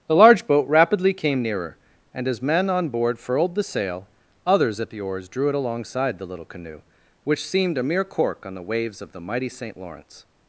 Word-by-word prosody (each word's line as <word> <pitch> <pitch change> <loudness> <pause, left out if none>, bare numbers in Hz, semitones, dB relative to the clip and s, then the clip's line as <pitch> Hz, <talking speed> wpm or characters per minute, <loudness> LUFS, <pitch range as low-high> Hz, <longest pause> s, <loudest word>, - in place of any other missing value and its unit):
The 160 - +2
large 220 +1 +9
boat 145 -2 +3
rapidly 180 +6 +5
came 150 -9 -1
nearer, 100 -8 -5 0.4
and 125 0 -5
as 125 -2 -3
men 165 +8 +1
on 180 -3 0
board 120 -1 -1
furled 160 +10 -1
the 205 - 0
sail 95 - -5 0.4
others 175 - +2
at 115 - -5
the 110 - -12
oars 95 -2 -7
drew 135 +9 -1
it - - -3
alongside 125 -3 -3
the 95 - -9
little 90 -3 -12
canoe, 80 -4 -14 0.4
which 150 +1 -1
seemed 185 -4 0
a 125 - -1
mere 175 +9 -1
cork 160 - -3
on 95 - -10
the 95 - -11
waves 115 +2 -5
of - - -14
the 95 - -14
mighty 120 +8 -5
Saint 120 -4 -11
Lawrence. 85 -6 -16
125 Hz, 210 wpm, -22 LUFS, 95-160 Hz, 0.4 s, large